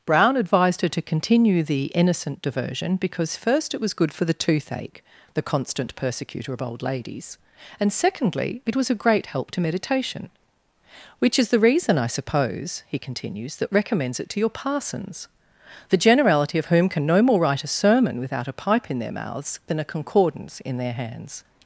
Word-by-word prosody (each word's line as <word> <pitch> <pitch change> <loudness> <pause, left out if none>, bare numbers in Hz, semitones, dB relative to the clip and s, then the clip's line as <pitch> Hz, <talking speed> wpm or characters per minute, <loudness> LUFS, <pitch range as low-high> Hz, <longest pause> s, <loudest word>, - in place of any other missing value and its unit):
Brown 165 +11 +5
advised 180 -6 +3
her 180 - +2
to 165 - -3
continue 185 +4 +3
the 145 -3 -2
"innocent 175 -4 +1
diversion" 140 +5 -3
because, 180 -3 -3
first, 290 +6 0
it - - -8
was 215 -3 -1
good 165 -3 0
for 180 - -3
the 165 - +1
toothache, 160 -2 -3 0.3
"the - - -1
constant - - -3
persecutor 130 +1 -6
of 125 - -9
old 120 -2 -7
ladies," 130 -3 -7 0.4
and, 205 0 +2
secondly, 245 - 0
it 225 +1 -2
was 265 -1 +1
a 255 - +2
great 215 -2 +2
help - - -6
to 180 - -3
meditation, 190 +11 -2 0.9
"which 250 +1 +3
is 250 -6 +3
the 240 - +4
reason, 235 - +4
I 115 - -1
suppose," 120 - -3
he - - -4
continues, 125 +1 -9
"that - - -4
recommends 195 - 0
it - - -7
to - - -4
your 225 +1 +2
parsons; 280 +4 -5 0.6
the 190 - +5
generality 170 - +5
of 160 - -1
whom 170 +2 +4
can 160 -6 -2
no 170 +6 +5
more 240 -4 +5
write 140 -3 +1
a 150 - -2
sermon 215 - +4
without 130 -1 -5
a 135 - -6
pipe 215 - 0
in 135 - -3
their 115 -3 -6
mouths, 140 +2 -6
than 165 -2 -2
a 155 - -3
concordance 165 +2 -1
in 130 -1 -6
their 125 -1 -4
hands." 115 -1 -10
175 Hz, 185 wpm, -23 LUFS, 140-225 Hz, 0.9 s, Brown